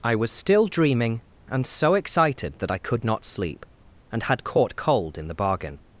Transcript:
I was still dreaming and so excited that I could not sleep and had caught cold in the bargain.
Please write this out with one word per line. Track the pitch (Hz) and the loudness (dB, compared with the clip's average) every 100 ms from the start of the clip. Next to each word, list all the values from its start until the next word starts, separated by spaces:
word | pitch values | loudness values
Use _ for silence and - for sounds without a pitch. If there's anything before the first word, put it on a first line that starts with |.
I | 117 | 0
was | 113 117 | 0 0
still | - - 202 | 0 4 4
dreaming | 214 - 156 123 117 113 - - - | 4 2 2 2 0 -2 -10 -20 -4
and | 131 127 | -2 -2
so | - 156 | 0 2
excited | 196 - 170 160 127 78 - | 2 2 2 2 0 -8 -6
that | 95 | -4
I | 95 | -4
could | - 117 | -2 -2
not | 113 110 | 0 -2
sleep | - - 87 - - _ - - _ | -4 -4 -4 -6 -16 _ -20 -20 _
and | 110 | -6
had | - 127 | -2 -2
caught | - 160 120 | 0 2 2
cold | - - 127 82 | 0 0 2 0
in | 76 80 | -8 -10
the | |
bargain. | 80 98 95 78 71 - - | -2 0 0 -4 -12 -20 -20